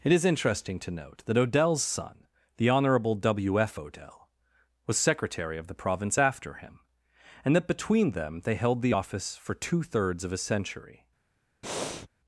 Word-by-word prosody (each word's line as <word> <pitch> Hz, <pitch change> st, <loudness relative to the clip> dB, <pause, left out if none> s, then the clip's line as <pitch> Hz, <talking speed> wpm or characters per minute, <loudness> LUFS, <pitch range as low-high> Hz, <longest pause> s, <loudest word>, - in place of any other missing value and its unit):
It 140 Hz, -, +3 dB
is 175 Hz, +1 st, +6 dB
interesting 140 Hz, -, +1 dB
to 90 Hz, -, -9 dB
note 80 Hz, -5 st, -12 dB
that 115 Hz, +1 st, +1 dB
Odell's 145 Hz, +4 st, +4 dB
son, -, -, -4 dB, 0.3 s
the 115 Hz, -, +3 dB
Honorable 130 Hz, -4 st, +4 dB
W 105 Hz, -1 st, +1 dB
F 110 Hz, -1 st, -2 dB
Odell, 75 Hz, -3 st, -16 dB, 0.6 s
was -, -, -1 dB
secretary 80 Hz, -2 st, +1 dB
of 80 Hz, -, -10 dB
the 95 Hz, -, -12 dB
province 100 Hz, +4 st, -2 dB
after 135 Hz, -2 st, +2 dB
him, -, -, -18 dB, 0.6 s
and 135 Hz, -, +4 dB
that 180 Hz, 0 st, +3 dB
between 215 Hz, +5 st, +2 dB
them 80 Hz, -2 st, -7 dB
they 115 Hz, -, +1 dB
held 120 Hz, +2 st, +1 dB
the 125 Hz, 0 st, +2 dB
office 95 Hz, -4 st, -2 dB
for -, -, -6 dB
two 170 Hz, -2 st, -2 dB
thirds 95 Hz, -7 st, -2 dB
of 90 Hz, -, -6 dB
a -, -, -3 dB
century. 100 Hz, 0 st, -5 dB
110 Hz, 165 wpm, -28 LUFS, 95-135 Hz, 0.6 s, is